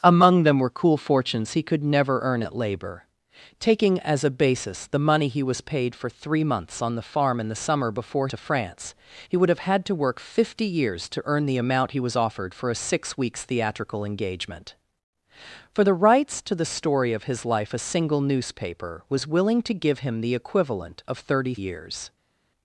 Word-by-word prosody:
Among 180 0 +9
them 150 -2 +6
were 130 -2 +1
cool 160 +3 +4
fortunes 125 -6 0
he 160 - +2
could 155 0 -1
never 140 -3 +3
earn 125 -1 0
at 110 - -6
labor. 105 -5 -5 0.5
Taking 210 -4 +4
as 150 -3 -1
a 150 - +3
basis 125 - 0
the 145 - -1
money 155 0 +4
he 140 +1 -2
was 130 -2 -2
paid 125 -5 -3
for 125 - -7
three 155 +6 -2
months 120 - -3
on 115 0 -1
the 115 - -8
farm 135 -5 +1
in 110 -1 -4
the 110 - -6
summer 140 -1 0
before 130 +5 -3
to - - -7
France, - - -4 0.3
he 180 - 0
would 185 +1 +5
have 175 -1 +1
had 190 0 +2
to 200 - -1
work 135 -7 -1
fifty 225 0 -1
years 135 - -2
to - - -5
earn 145 +1 +1
the 135 -2 0
amount 130 +1 +1
he 140 - -2
was 125 -1 -2
offered 105 -5 -2
for 125 +4 -4
a 120 - -1
six 170 - -3
weeks' 125 -4 -4
theatrical 110 -3 -3
engagement. 100 -3 -7 1.0
For 210 - +4
the 200 - +6
rights 225 +10 +5
to 205 - -3
the 165 -3 -1
story 135 -7 0
of 110 -1 -5
his 125 -4 -5
life 110 -2 -1
a 125 - -3
single 155 +2 0
newspaper 90 - -4
was 135 0 -2
willing 195 +9 +3
to 235 - -2
give 155 - 0
him 120 -4 -4
the 120 +2 -1
equivalent 120 - -3
of 130 - -5
thirty 135 -3 -1
years. 95 -5 -9
135 Hz, 200 wpm, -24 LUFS, 115-155 Hz, 1.0 s, Among